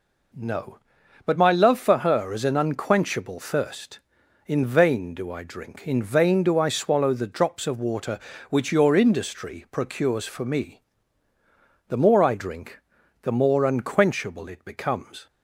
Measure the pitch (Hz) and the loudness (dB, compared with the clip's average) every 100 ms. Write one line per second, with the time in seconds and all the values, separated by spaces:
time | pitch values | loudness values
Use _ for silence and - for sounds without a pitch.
0 | _ _ _ 170 113 98 - - _ _ | _ _ _ -12 -6 -6 -8 -20 _ _
1 | _ _ - 160 180 180 214 254 - 156 | _ _ -4 4 4 6 4 4 2 2
2 | 165 131 95 107 135 143 156 147 - 202 | 2 0 0 -2 0 0 0 -4 0 2
3 | - - 95 90 - 151 - - - - | 2 -6 -8 -14 -4 -4 -4 -10 -18 -20
4 | _ _ _ _ - 147 127 135 175 120 | _ _ _ _ -4 -2 2 4 4 2
5 | 87 85 90 87 85 - 80 - 160 127 | -4 -10 -10 -10 -12 -14 -14 -14 -4 -2
6 | 101 143 175 190 180 160 156 - - 147 | 0 2 4 2 2 0 0 -4 -2 0
7 | 139 123 113 - 170 - - 120 120 110 | 2 0 -4 0 -2 -2 -8 -4 -4 -4
8 | 120 107 - - - 143 135 156 147 160 | -6 -8 -10 -20 -2 -2 0 4 4 6
9 | 240 156 98 - - 85 - - 123 - | 4 2 -4 -12 -14 -14 -10 -8 -8 -2
10 | 139 110 - - 123 147 - - _ _ | -2 -2 -6 -8 -4 -4 -6 -14 _ _
11 | _ _ _ _ _ _ _ _ _ 120 | _ _ _ _ _ _ _ _ _ 2
12 | 175 226 151 107 95 82 87 - _ _ | 4 6 4 0 -8 -10 -14 -20 _ _
13 | _ _ 131 117 135 139 135 131 - - | _ _ -4 2 2 4 2 0 0 2
14 | 196 - 101 85 85 90 - - 147 117 | 2 0 -10 -12 -14 -14 -16 -8 -6 -6
15 | - - - _ | -8 -20 -20 _